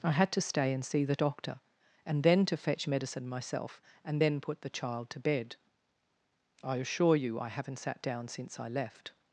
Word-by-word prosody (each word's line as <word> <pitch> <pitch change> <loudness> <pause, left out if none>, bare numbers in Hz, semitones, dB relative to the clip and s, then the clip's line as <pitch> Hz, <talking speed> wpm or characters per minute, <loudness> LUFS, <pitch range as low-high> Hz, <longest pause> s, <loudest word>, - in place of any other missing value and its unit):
I 170 - +4
had 190 +5 +5
to 195 - +3
stay 135 -6 +2
and 130 0 -3
see 145 +2 +1
the 140 0 +2
doctor, 145 -2 -1 0.5
and 150 -3 0
then 175 +4 +8
to 165 - +1
fetch 150 -1 -1
medicine 130 -2 -2
myself, 125 -1 -6 0.2
and 150 0 -2
then 150 -2 +4
put 150 +1 -6
the 135 - -7
child 120 -3 -5
to - - -8
bed. 130 -4 0 1.1
I 130 -1 -2
assure 160 +6 +5
you 120 -6 -1
I 120 - -5
haven't 135 +2 -7
sat - - -5
down 120 -3 -4
since 125 +1 -9
I 115 - -6
left." 130 -1 -5
140 Hz, 200 wpm, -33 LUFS, 125-150 Hz, 1.1 s, then